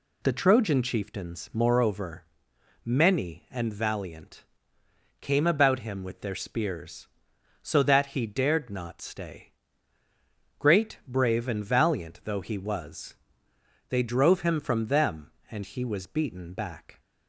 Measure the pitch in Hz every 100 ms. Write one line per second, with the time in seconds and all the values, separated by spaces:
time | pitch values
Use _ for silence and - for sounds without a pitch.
0 | _ _ 135 127 180 226 208 135 123 113
1 | 101 104 87 85 - 110 120 123 113 98
2 | 90 80 _ _ _ _ _ _ 120 127
3 | 170 175 87 80 _ 127 117 101 110 107
4 | 95 80 80 - _ _ _ _ _ _
5 | _ _ - 139 165 147 139 127 107 98
6 | 92 - 101 95 - 117 104 85 78 -
7 | - _ _ _ _ _ - 151 135 139
8 | 143 139 110 104 135 156 123 98 85 -
9 | - - 85 78 - _ _ _ _ _
10 | _ _ _ _ _ _ 147 185 226 -
11 | - 127 123 117 123 107 101 123 160 123
12 | 82 - - 104 92 104 101 98 78 78
13 | - - _ _ _ _ _ _ _ 123
14 | 117 120 143 185 170 160 - 113 110 139
15 | 135 78 73 _ _ 107 101 - 123 101
16 | 92 156 151 90 87 90 98 82 - -
17 | _ _